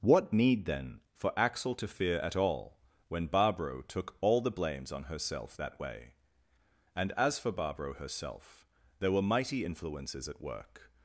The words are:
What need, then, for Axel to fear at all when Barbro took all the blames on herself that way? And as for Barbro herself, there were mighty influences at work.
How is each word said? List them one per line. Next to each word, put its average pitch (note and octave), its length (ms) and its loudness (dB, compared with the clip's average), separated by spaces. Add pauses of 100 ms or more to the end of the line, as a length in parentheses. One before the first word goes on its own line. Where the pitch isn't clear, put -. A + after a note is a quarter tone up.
What D#3 320 6
need, A2+ 320 6
then, C2+ 360 -4 (120)
for - 240 -2
Axel A#2+ 380 0
to A2 120 -6
fear F2+ 340 0
at E2+ 140 -4
all D#2 440 0 (280)
when E2+ 200 -2
Barbro F2 560 2
took - 360 -8
all A2+ 220 4
the B2 80 0
blames D#2 420 -4
on C#2 120 -6
herself C#2+ 560 -6
that C#2 240 -8
way? A#1 340 -10 (800)
And F#2+ 220 0
as C#3+ 220 2
for A#2 120 -2
Barbro D2 440 -4
herself, - 720 -10 (320)
there F#2+ 120 2
were G2 120 4
mighty A#2+ 420 0
influences D2+ 640 -6
at - 140 -10
work. - 500 -10 (120)